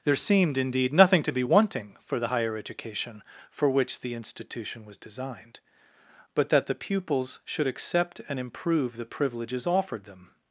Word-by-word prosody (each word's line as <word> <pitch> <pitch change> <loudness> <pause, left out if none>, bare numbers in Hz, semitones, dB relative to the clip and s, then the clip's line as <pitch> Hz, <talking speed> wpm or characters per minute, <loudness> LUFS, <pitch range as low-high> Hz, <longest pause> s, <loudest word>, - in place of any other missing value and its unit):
There 145 -1 +4
seemed, 180 -3 +4
indeed, 130 0 +1
nothing 185 0 +8
to - - 0
be 125 0 -1
wanting 125 - +3
for - - -4
the 120 - -1
"higher 115 -2 -1
education" 110 0 -7 0.3
for 145 - 0
which 135 -2 +1
the 125 -1 -5
institution 115 -1 -7
was 105 -1 -14
designed, 115 0 -10 0.8
but - - +2
that - - +4
the - - -1
pupils 155 -10 -3
should 150 -5 -1
accept 175 +6 0
and 140 -2 -3
improve 125 0 -2
the 120 -1 -7
privileges 120 -2 -3
offered 180 - 0
them. 95 -2 -20
130 Hz, 165 wpm, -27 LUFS, 115-150 Hz, 0.8 s, nothing